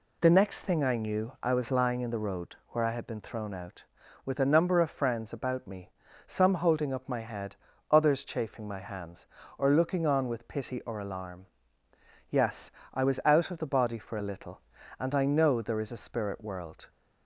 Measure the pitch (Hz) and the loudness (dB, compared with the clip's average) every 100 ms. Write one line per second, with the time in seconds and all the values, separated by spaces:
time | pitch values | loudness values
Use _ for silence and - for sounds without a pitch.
0 | _ _ 170 175 208 - - 165 135 120 | _ _ 6 6 4 -2 0 0 0 0
1 | 107 107 113 - - 127 117 127 123 123 | -2 -2 -4 -4 0 0 2 2 2 0
2 | 120 113 104 92 87 - _ 117 113 117 | -2 -2 -2 -4 -6 -14 _ -2 -2 -2
3 | - 110 - 113 107 95 90 - - _ | -8 -10 -6 -6 -6 -6 -10 -14 -20 _
4 | - - - 131 135 156 175 175 165 - | -20 -12 -6 0 4 4 4 2 2 0
5 | 135 117 110 110 127 127 - 95 90 _ | -2 -2 -6 -6 -4 -4 -8 -12 -14 _
6 | _ - - - 185 180 175 156 143 131 | _ -20 -8 2 2 4 2 2 -2 -4
7 | - 120 113 107 98 - _ _ _ 151 | -4 -6 -6 -6 -6 -10 _ _ _ 6
8 | 151 139 - 131 113 - 104 98 101 98 | 6 2 -2 -4 -4 -6 -8 -8 -8 -8
9 | 85 87 - - - - 139 147 165 180 | -10 -14 -18 -20 -20 0 4 4 4 0
10 | 160 135 127 117 - 143 - 127 - 110 | 2 2 0 -6 -6 -6 -4 -6 -6 -6
11 | 101 95 92 90 95 _ _ _ _ _ | -6 -6 -8 -12 -18 _ _ _ _ _
12 | _ - _ 139 120 - - - - - | _ -20 _ 2 2 2 -4 -8 -10 0
13 | 135 127 151 156 165 175 143 135 120 113 | 0 2 4 4 2 -6 -2 0 0 -2
14 | - 110 101 95 87 92 _ - - - | -8 -6 -6 -8 -12 -14 _ -20 -20 -8
15 | 131 139 135 147 160 120 113 110 107 117 | -2 0 2 4 4 2 0 -2 -2 -4
16 | - 120 104 - 107 95 82 80 - _ | -4 -2 -4 -4 -8 -8 -8 -12 -20 _
17 | _ _ | _ _